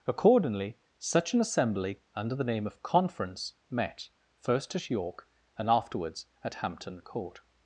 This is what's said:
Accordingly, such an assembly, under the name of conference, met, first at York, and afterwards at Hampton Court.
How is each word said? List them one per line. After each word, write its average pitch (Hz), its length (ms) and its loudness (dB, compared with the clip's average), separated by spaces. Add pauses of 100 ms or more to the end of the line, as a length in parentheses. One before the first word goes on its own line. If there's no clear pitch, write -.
Accordingly, 117 720 4 (180)
such - 380 0
an 240 60 4
assembly, 101 600 0 (140)
under 110 180 -4
the 139 100 -2
name 113 220 0
of - 160 -8
conference, - 720 0 (160)
met, - 400 -4 (260)
first - 380 -2
at - 160 -6
York, 90 400 -4 (280)
and 110 120 -2
afterwards 107 560 0 (180)
at 117 120 -6
Hampton 90 460 -8
Court. - 400 -10 (240)